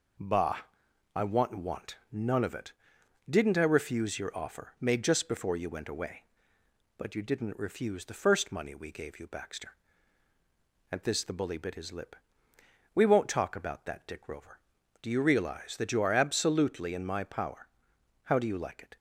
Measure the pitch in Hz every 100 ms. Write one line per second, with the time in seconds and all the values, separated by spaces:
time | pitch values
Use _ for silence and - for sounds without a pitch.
0 | _ _ 98 101 80 - - _ _ _
1 | _ 95 101 113 123 107 87 76 - -
2 | _ 107 113 127 101 - - _ _ _
3 | _ _ - 165 220 170 160 151 - 120
4 | 110 - 101 90 80 - - _ 123 120
5 | 117 160 - 117 95 87 85 80 76 76
6 | 87 - _ _ _ _ _ _ _ -
7 | 110 110 104 135 110 - 101 - 120 92
8 | - - 202 202 - 92 71 71 76 -
9 | 76 - 82 73 - - - _ _ _
10 | _ _ _ _ _ _ _ _ _ 92
11 | - 104 - 92 92 85 92 87 85 87
12 | 82 - _ _ _ _ _ _ _ -
13 | 214 208 - 131 110 - 80 71 - 71
14 | - 85 - 73 - - _ _ _ _
15 | 113 120 147 131 82 67 - - 113 117
16 | 98 113 143 - 165 156 143 - 87 90
17 | 92 98 95 - 82 - - _ _ _
18 | _ _ - 135 117 95 73 - - -